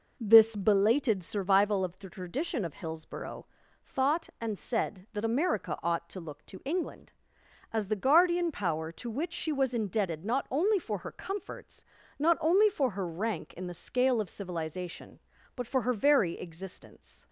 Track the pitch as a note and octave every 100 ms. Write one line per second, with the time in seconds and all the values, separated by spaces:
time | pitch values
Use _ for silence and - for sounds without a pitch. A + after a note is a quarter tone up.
0 | _ _ G#3+ A3+ A3 G#3 F#3+ G3+ G#3 C#4
1 | C4 G3 - G#3 F#3 G3 G3+ G3+ F#3 -
2 | F#3 - F3 A3+ E4+ C4+ E3+ - E3 D#3+
3 | - D3+ - A#2+ - _ _ _ _ -
4 | C4+ E4 - _ A3+ G3+ - A3+ D#3 F#3
5 | F#3 G#3 A3+ A#3+ F4+ A3+ - D#3 E3+ E3
6 | _ F#3+ D#3+ C#3+ - F#3+ - F4+ G3+ G2+
7 | D2 _ _ _ _ - - A3 G3 G#3
8 | C4 D#4 F4+ F4 F4 - F#3+ D#3+ D#3+ -
9 | A#3+ A3 E4 - - C4+ C4 A#3+ G3+ A3
10 | F#3 D#3 F#3 B3+ - C#4 G4 G#4 - G3+
11 | E3+ - - G4 - A2+ - - - -
12 | - _ D4+ E4+ D#4 F#4 G#4+ - C4 F#3
13 | F3 E3 A3 E3+ D3+ - F3+ F3 - B3
14 | C4 A#3+ G3 - F3+ E3+ D#3+ F3+ F3+ -
15 | G#2+ G2 _ _ - - A#3+ C4 A3 G#3+
16 | C#4 C#4+ F3 E3+ F3 D#3+ F#3 - A2 -
17 | - - -